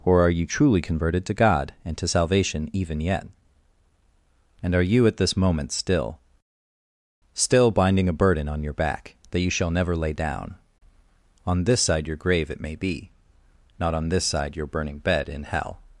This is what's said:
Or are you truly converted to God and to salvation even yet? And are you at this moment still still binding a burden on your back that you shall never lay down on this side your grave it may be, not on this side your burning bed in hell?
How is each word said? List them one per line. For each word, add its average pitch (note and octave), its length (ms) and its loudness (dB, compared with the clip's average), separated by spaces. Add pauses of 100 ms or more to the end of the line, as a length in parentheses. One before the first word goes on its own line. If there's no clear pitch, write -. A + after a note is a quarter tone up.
Or F2+ 200 6
are F2 60 6
you E2+ 160 0
truly A#2 360 2
converted E2 440 -2
to G#2+ 80 -4
God F2+ 400 2 (120)
and D#2+ 120 -6
to F#2 100 -4
salvation E2+ 680 0
even D#2+ 280 -4
yet? F2+ 260 -4 (1400)
And F2+ 100 -2
are F2+ 80 4
you A2+ 260 4
at G#2+ 100 2
this - 200 0
moment F2 340 0
still D2 480 -4 (1120)
still B2 380 4
binding F#2+ 380 4
a E2+ 40 0
burden D2+ 360 2
on D2+ 120 -4
your D2 120 -6
back - 420 -4 (160)
that F2+ 80 0
you F2+ 100 0
shall E2+ 220 -2
never F2 240 0
lay D#2+ 160 -2
down C#2+ 440 -6 (920)
on F2+ 160 2
this A#2 160 2
side D#2+ 260 0
your D#2 120 -6
grave E2+ 340 0
it - 80 -10
may D#2 160 -8
be, F2+ 340 -6 (680)
not E2+ 160 0
on D#2+ 140 -2
this F#2 160 0
side D2 300 -4
your D2+ 120 -6
burning D2 320 -6
bed D#2 300 -2
in C#2+ 140 -10
hell? - 380 -6 (180)